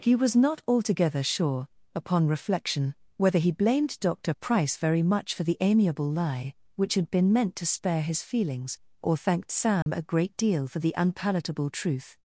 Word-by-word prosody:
He 245 0 +5
was 250 -1 +2
not 285 +6 +4
altogether 195 -11 +2
sure, 135 -2 -1 0.3
upon 170 -1 +1
reflection, 150 -3 -1 0.2
whether 190 -2 +4
he 175 +1 +3
blamed 245 - +1
Doctor 175 -3 -1
Price 160 - 0
very 165 0 +1
much 200 +4 0
for 175 - -3
the 170 +1 0
amiable 185 -7 +3
lie, 140 -5 -3 0.2
which 195 +1 0
had 185 -5 0
been 185 +3 +4
meant 225 -6 +2
to 170 - -6
spare 165 0 0
his 160 +1 -2
feelings, 135 - -3 0.2
or 165 -1 +1
thanked 180 +4 -1
Sam 185 -9 +1
a 170 - -3
great 170 +4 -2
deal 180 -12 +1
for 150 +6 -6
the 165 +1 0
unpalatable 175 -5 -1
truth. 135 -4 -5
175 Hz, 175 wpm, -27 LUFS, 155-200 Hz, 0.3 s, He